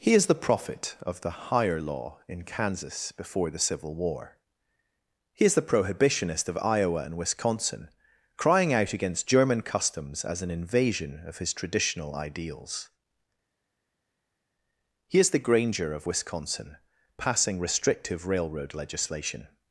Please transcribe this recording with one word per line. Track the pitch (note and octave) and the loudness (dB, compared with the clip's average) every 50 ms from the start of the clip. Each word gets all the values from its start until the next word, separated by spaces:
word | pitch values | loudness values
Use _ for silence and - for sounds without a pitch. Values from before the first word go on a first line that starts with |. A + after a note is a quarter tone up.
He | - A3 A3+ | 6 8 6
is | G#3 G3 | 6 8
the | - E3 D#3+ | 6 2 2
prophet | - - A2 - - - - - - - - - - | 4 2 2 2 2 -10 -8 -8 -10 -10 -10 -8 -8
of | - F2+ - | -8 -8 -4
the | - F2 E2+ - - - C3 | -6 -6 -6 -6 -4 0 2
"higher | A#2+ A2+ F#2+ E2 | 2 2 2 0
law" | D#2+ D#2 D2+ C#2+ C2 B1 C2 - - _ - | 0 -2 -4 -4 -6 -6 -10 -12 -16 _ -12
in | E2 F2 | -12 -12
Kansas | F2 - - - A2 G2+ F#2+ E2 E2 - - - - - | -10 -10 -4 -2 -2 -2 -2 -4 -8 -10 -10 -10 -10 -10
before | - - F2+ - - F#2+ F2+ D#2+ | -10 -12 -14 -6 -2 -2 -2 -2
the | D2 D#2+ | -2 -4
Civil | - - F2+ C#2 D#2+ D#2 D#2 | -2 -2 -2 -6 -6 -10 -6
War. | E2 F2+ F2 D2+ B1 - - _ _ _ _ _ _ _ _ _ _ _ _ _ _ _ _ _ _ _ _ _ | -2 -2 -2 -2 -4 -10 -14 _ _ _ _ _ _ _ _ _ _ _ _ _ _ _ _ _ _ _ _ _
He | - G#3+ | 4 4
is | G3+ - | 6 6
the | E3 D3+ - | 4 2 4
Prohibitionist | - A2 F#2 F#2 F#2+ F#2 C3+ C#3+ - - - E2+ D#2+ - - | 2 2 2 2 2 4 4 4 4 2 -2 -2 -2 -2 -4
of | - E2+ - | -4 -4 -2
Iowa | - A2 A2 G#2+ G2 F2 E2+ D#2+ C#2 | 0 2 4 4 4 2 2 -2 -4
and | C#2+ E2 | -6 -6
Wisconsin, | E2+ E2+ - - - - A#2 A2+ A2+ - - - - - - _ _ _ _ _ _ _ _ _ | -4 -4 -4 -4 -2 0 -2 0 0 -4 -6 -6 -8 -14 -18 _ _ _ _ _ _ _ _ _
crying | - - D3 F3 F#3+ F#3 D#3+ C3 | 2 4 6 6 6 4 4 4
out | A2+ G#2 F#2+ - | 2 2 0 0
against | F#2+ G2 F#2 E2+ - - | -2 -2 -2 -2 -4 0
German | - B2+ B2+ C3 C3 A#2+ A2+ - | 6 6 6 6 6 2 0 0
customs | - - G2+ - - - E2 D2 C#2 D2 - - | -2 -2 0 -2 -2 -4 -6 -10 -8 -10 -8 -6
as | - F2 F2 F#2 | -6 -6 -4 -4
an | F2+ | -4
invasion | E2+ E2+ E2+ E2+ - B2 B2+ B2 G2+ - D#2+ C#2+ C#2 D2+ E2+ | -4 -4 -4 2 2 4 4 4 0 -2 -6 -8 -10 -12 -14
of | D#2+ D2+ - | -14 -10 -6
his | F2+ - | -6 -6
traditional | - - - E2+ F#2+ G#2+ - - - F2 D#2 D2 D2 | -4 -6 -6 -2 0 0 0 0 -2 -4 -8 -8 -6
ideals. | C#2+ D2+ D2+ D2 F2 E2 D#2+ D2 A#1 - - - - - _ _ _ _ _ _ _ _ _ _ _ _ _ _ _ _ _ _ _ _ _ _ _ _ _ _ _ _ _ _ _ _ _ _ _ _ _ _ _ _ _ _ _ _ | -6 -8 -6 -8 -8 -8 -8 -10 -12 -12 -12 -12 -12 -12 _ _ _ _ _ _ _ _ _ _ _ _ _ _ _ _ _ _ _ _ _ _ _ _ _ _ _ _ _ _ _ _ _ _ _ _ _ _ _ _ _ _ _ _
He | _ - F#3 | _ 4 6
is | F#3 - | 6 6
the | - C#3+ B2 | 4 2 4
Granger | A#2+ A#2 A2+ A#2+ A#2 G2+ - F2 D2+ D2+ | 4 4 4 4 2 0 -2 -2 -2 -4
of | D2+ - | -4 -4
Wisconsin, | E2+ F2 - - - - E2 D2 - - - - D2 D2+ - _ _ _ _ _ _ _ - | -4 -4 -4 -4 -4 -6 -8 -6 -6 -8 -8 -8 -14 -18 -20 _ _ _ _ _ _ _ -4
passing | - C3+ A#2+ - - A2+ G2 F2+ | -2 0 2 2 0 0 0 -2
restrictive | F2 E2+ - - - C#3 - - - - F#2 E2 E2+ | -2 -2 -2 0 2 2 0 0 -2 -6 -6 -4 -2
railroad | F#2 F#2+ F2+ E2+ D#2+ D#2 D2+ C#2+ C#2 | -2 0 0 0 -2 -4 -6 -8 -8
legislation. | - D2+ D2 - - D#2+ - - D#2+ D2+ D2 - - A#1 - - _ _ _ _ | -8 -10 -10 -8 -6 -6 -4 -4 -6 -6 -6 -8 -8 -10 -14 -18 _ _ _ _